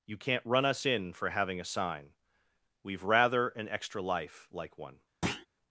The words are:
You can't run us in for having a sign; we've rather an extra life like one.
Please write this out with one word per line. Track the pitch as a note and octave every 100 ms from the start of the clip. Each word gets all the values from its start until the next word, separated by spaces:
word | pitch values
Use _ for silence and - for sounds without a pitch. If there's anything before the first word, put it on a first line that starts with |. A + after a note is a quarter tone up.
You | - G#2
can't | - B2+
run | A2+ B2+
us | C#3 C3
in | C#3 A#2 F2+
for | - F#2+
having | G2+ F#2+ F2+
a |
sign; | E2+ G#2+ F#2 D2+ C#2+ _ _ _ _ _ _ _
we've | G2 F#2+
rather | F#2+ A2+ B2 B2 B2
an | A#2 A2
extra | G#2 - G#2+
life | F#2 F2 D#2 - -
like | - D#2+ -
one. | C#2+ C#2+ _ _ - - - _ _